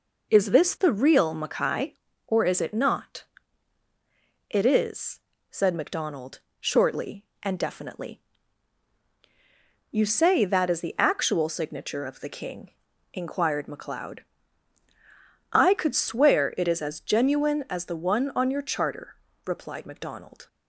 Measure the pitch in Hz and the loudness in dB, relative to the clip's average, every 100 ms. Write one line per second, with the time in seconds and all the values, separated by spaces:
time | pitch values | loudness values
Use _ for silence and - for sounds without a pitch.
0 | _ _ _ 214 196 233 349 - 359 202 | _ _ _ 6 8 6 6 2 2 4
1 | 285 294 160 160 151 - 139 139 302 _ | 4 6 4 -2 -6 -2 -2 -2 -4 _
2 | _ _ _ 226 180 180 170 214 262 170 | _ _ _ 2 2 0 -2 0 0 -2
3 | - - - - _ _ _ _ _ _ | -6 -20 -20 -20 _ _ _ _ _ _
4 | _ _ _ _ _ 202 214 269 135 - | _ _ _ _ _ 0 4 2 0 -8
5 | - - _ _ _ - 190 170 147 175 | -10 -12 _ _ _ -2 0 0 -6 -6
6 | 156 143 127 - _ _ - 247 175 147 | -6 -8 -12 -16 _ _ 0 2 2 0
7 | - 196 _ _ 202 185 156 - 156 - | -8 -12 _ _ -6 -4 -4 -6 -14 -10
8 | - - _ _ _ _ _ _ _ _ | -12 -12 _ _ _ _ _ _ _ _
9 | _ _ _ _ _ _ _ _ _ 214 | _ _ _ _ _ _ _ _ _ 0
10 | 214 - 339 359 185 185 180 165 160 - | 0 4 4 4 2 2 2 -2 -2 0
11 | 233 403 - 175 156 - 156 - - 143 | 0 0 0 0 0 -2 -6 -6 -8 -8
12 | 135 - 147 - 143 101 - _ _ _ | -8 -10 -14 -10 -10 -12 -16 _ _ _
13 | _ - 175 - 165 147 - 147 - 123 | _ -10 -8 -2 0 -2 -6 -12 -10 -8
14 | 87 - _ _ _ _ _ _ _ _ | -10 -14 _ _ _ _ _ _ _ _
15 | - - - _ _ - 320 403 302 - | -20 -20 -20 _ _ 2 4 4 0 -2
16 | - 226 285 170 139 - 175 165 151 156 | -4 2 4 4 0 0 0 0 -4 -8
17 | - 214 262 294 294 294 - 180 - 165 | 0 2 2 2 0 -2 -4 -8 -6 -4
18 | 170 214 277 - 254 277 277 - 156 - | -2 -2 -2 -2 -2 -2 -6 -2 -2 -4
19 | - - _ _ - 170 - 139 143 143 | -14 -20 _ _ -6 -6 -6 -10 -12 -10
20 | 156 113 87 - - _ | -10 -10 -14 -20 -20 _